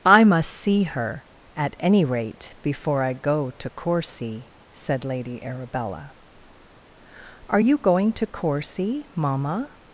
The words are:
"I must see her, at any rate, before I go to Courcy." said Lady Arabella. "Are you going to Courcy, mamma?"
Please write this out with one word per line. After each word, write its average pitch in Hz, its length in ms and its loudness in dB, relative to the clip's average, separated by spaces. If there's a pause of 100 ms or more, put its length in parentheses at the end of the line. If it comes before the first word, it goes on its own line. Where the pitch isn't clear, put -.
"I 202 180 10
must 175 260 6
see 202 340 0
her, 120 420 -4 (300)
at 147 240 -4
any 190 240 4
rate, 120 580 -4
before 143 420 -2
I 131 100 -2
go 143 380 -2
to - 180 -10
Courcy." 123 800 -6 (240)
said 135 320 -4
Lady 123 380 -8
Arabella. 117 720 -8 (1400)
"Are 202 100 4
you 254 200 4
going 196 360 2
to - 120 -2
Courcy, 185 880 -4
mamma?" 147 560 -2 (240)